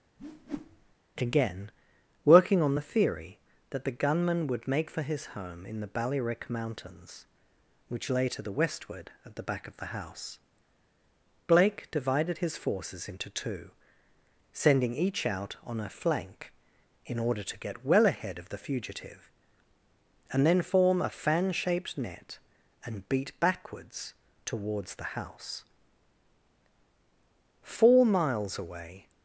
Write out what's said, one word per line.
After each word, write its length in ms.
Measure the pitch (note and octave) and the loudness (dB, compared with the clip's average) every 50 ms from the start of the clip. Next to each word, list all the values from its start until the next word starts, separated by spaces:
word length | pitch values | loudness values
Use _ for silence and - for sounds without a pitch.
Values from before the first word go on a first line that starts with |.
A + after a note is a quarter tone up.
| _ _ _ _ - D4+ D#4 - - - - - - - - _ _ _ _ _ _ _ _ - | _ _ _ _ -18 -18 -18 -20 -12 -10 -10 -10 -10 -18 -20 _ _ _ _ _ _ _ _ -4
Again 520 | B2+ A#2+ B2 D3+ B2+ G2 F2 F#2 G2+ A2 _ _ _ _ _ _ _ _ _ _ _ | -4 0 2 2 2 2 -4 -8 -12 -14 _ _ _ _ _ _ _ _ _ _ _
working 360 | C#3 E3 F3+ F3+ - G3+ F3+ | 10 10 10 10 8 2 2
on 140 | D#3+ C#3 | 4 2
the 80 | C#3 D3 | 2 0
theory 600 | - - - A3+ G3 B2 E2+ E2 D#2+ F2 G2 _ _ _ _ _ _ _ | -4 -2 0 2 2 2 0 -4 -10 -14 -18 _ _ _ _ _ _ _
that 120 | - C3 | -10 -6
the 80 | - C3+ | -6 -6
gunman 560 | A#2+ - - C#3+ D3+ E3+ F3 F3 F3 F3 D#3+ | -4 0 0 2 2 2 0 0 0 -2 -2
would 220 | C3 B2+ A#2 - C3+ | -2 -4 -4 -2 0
make 200 | C3+ D3 D#3+ - | 0 0 -2 -2
for 140 | - D#3+ | -6 -6
his 240 | C#3 C3 D#3 C#3 - | -4 -4 -4 -6 -6
home 400 | - - G#2 F#2 F2+ E2+ F2 F2+ | -10 -10 -10 -10 -8 -10 -10 -10
in 140 | A2 A2 A2 | -8 -6 -6
the 80 | G#2+ G#2 | -6 -4
Ballyrick 600 | _ A#2+ A#2 B2+ C#3+ C#3 A#2+ A#2 A#2 - - - | _ -4 -2 0 -2 -2 -2 -2 -4 -6 -6 -6
mountains, 800 | A#2 A#2 A2+ A2+ A2 - - - F2+ F2 F2 - - - - _ _ _ _ _ _ _ _ _ _ _ _ _ | -4 -4 -4 -6 -8 -8 -12 -16 -16 -16 -20 -20 -20 -20 -20 _ _ _ _ _ _ _ _ _ _ _ _ _
which 220 | A#2+ A#2 - - | -8 -6 -4 -2
lay 180 | B2+ B2+ C3 B2 | 0 0 0 0
to 140 | - - | -2 -6
the 100 | G#2 G#2+ | -8 -6
westward 580 | G2 B2+ E3 D#3 - - - - F#2 F#2 E2+ - - _ _ | 0 0 0 0 -2 -10 -10 -12 -12 -12 -12 -16 -20 _ _
at 100 | A2 A2 | -12 -12
the 80 | - | -8
back 240 | G2+ - G#2 F2+ - | -6 -4 -6 -6 -8
of 100 | G2+ F#2 | -14 -14
the 100 | - F#2+ | -12 -10
house, 520 | F2 G#2+ G#2+ E2+ E2 - - - - - _ _ _ _ _ _ _ _ _ _ _ _ _ _ _ _ _ _ _ _ _ _ | -8 -8 -8 -8 -10 -12 -14 -14 -14 -16 _ _ _ _ _ _ _ _ _ _ _ _ _ _ _ _ _ _ _ _ _ _
Blake 420 | - E3 E3+ F#3 G#3 G3+ - - _ | 4 6 6 6 4 2 -4 -16 _
divided 480 | - D3+ B2 C3+ C3 D3 D#3+ E3+ F3 | -6 -2 0 0 0 2 0 0 -2
his 200 | - F3 D#3+ - | -2 -2 -4 -4
forces 520 | - - - G#2 F#2 - - - E2+ - - | -4 -4 -4 -4 -2 -6 -10 -12 -10 -10 -10
into 200 | F#2 F#2 - G#2 | -8 -10 -10 -8
two, 420 | _ - - B2 G2+ E2+ D#2+ F2+ - _ _ _ _ _ _ _ _ _ _ _ _ _ _ _ | _ -8 -6 -6 -6 -6 -10 -14 -20 _ _ _ _ _ _ _ _ _ _ _ _ _ _ _
sending 420 | _ - - D3+ C#3 C3+ B2 A#2 A#2+ | _ 2 4 4 6 6 2 0 0
each 320 | C3 F3+ G3 F#3+ - - | 0 -2 -2 -2 -2 -2
out 300 | A#2 G2 F#2+ G2+ - - - - | -2 -2 -2 -4 -8 -10 -14 -10
on 160 | B2+ A#2 A2+ | -6 -6 -6
a 80 | G#2+ G2+ | -6 -6
flank 640 | - - - E3+ D#3 A#2 F#2 F#2 F#2+ _ - - - _ _ _ _ _ _ _ _ _ _ | -10 -4 -2 -2 -2 -2 -4 -8 -14 _ -18 -20 -20 _ _ _ _ _ _ _ _ _ _
in 140 | - B2 A#2 | -6 -4 -2
order 240 | A#2 A#2+ A#2 G#2 | 0 0 0 -2
to 160 | G2+ - - - | -4 -8 -10 -8
get 260 | - G#2 G2 - B2+ | -8 -8 -8 -6 0
well 220 | C3 E3+ G#3 A#3 | 4 4 6 6
ahead 320 | F#3 A#2 - - G2+ F2 F2+ | 4 2 0 -8 -8 -8 -8
of 100 | F2 - | -10 -10
the 100 | - - | -10 -10
fugitive, 720 | - - C#3 B2 G#2 - G2 - - - - - - - _ _ _ _ _ _ _ _ _ _ _ _ _ _ _ _ _ _ _ _ | -6 -4 -4 -4 -4 -6 -10 -10 -12 -14 -16 -18 -20 -20 _ _ _ _ _ _ _ _ _ _ _ _ _ _ _ _ _ _ _ _
and 160 | - C3+ C#3 | 2 4 4
then 140 | D#3+ F3+ F#3 | 6 6 4
form 400 | D#3+ - - F#3 F#3 F#3 F#3 F3+ | 2 2 4 4 6 6 4 2
a 80 | D3+ A#2 | 0 -4
fan 420 | - - - D#3 D#3 E3+ F#3 F#3+ | -6 -2 0 2 2 2 2 0
shaped 460 | E3+ - - F3+ F3 F3+ F3 - - | -2 -2 -2 -2 -2 -2 -4 -6 -6
net 420 | - B2 F#2+ E2+ - - - - - _ _ _ _ _ _ _ _ - | -6 -6 -6 -8 -12 -16 -20 -20 -20 _ _ _ _ _ _ _ _ -10
and 240 | A#2+ A2 G2+ - _ | -8 -8 -8 -4 _
beat 240 | C#3 C3 C3+ - - _ | -2 -2 -2 -6 -4 _
backwards 720 | - F#3 F#3 - _ - - G#2 - G#2+ - - - - - _ _ _ _ _ _ | 0 0 0 0 _ -14 -14 -14 -14 -14 -14 -14 -14 -14 -16 _ _ _ _ _ _
towards 500 | - - G#2+ G2+ G#2+ G#2+ G#2 F2+ - - | -8 -6 -4 -4 -4 -4 -4 -6 -8 -12
the 220 | - - - - | -12 -10 -8 -6
house. 480 | A#2+ F#2+ E2 - - - - - - - _ _ _ _ _ _ _ _ _ _ _ _ _ _ _ _ _ _ _ _ _ _ _ _ _ _ _ _ _ _ _ _ _ _ _ _ _ _ _ | -8 -8 -8 -12 -16 -14 -14 -14 -14 -16 _ _ _ _ _ _ _ _ _ _ _ _ _ _ _ _ _ _ _ _ _ _ _ _ _ _ _ _ _ _ _ _ _ _ _ _ _ _ _
Four 420 | _ - - - A3 A#3+ B3+ B3+ B3+ | _ -16 2 6 8 10 10 10 8
miles 520 | A3+ G3+ F3+ E3 C#3+ B2 G#2+ G#2 G2+ - | 6 6 4 4 2 2 0 0 -2 -4
away 500 | - F#2 E2+ F2 E2+ E2+ E2 F2+ F#2+ - _ _ _ | -6 -8 -8 -8 -12 -12 -14 -16 -18 -20 _ _ _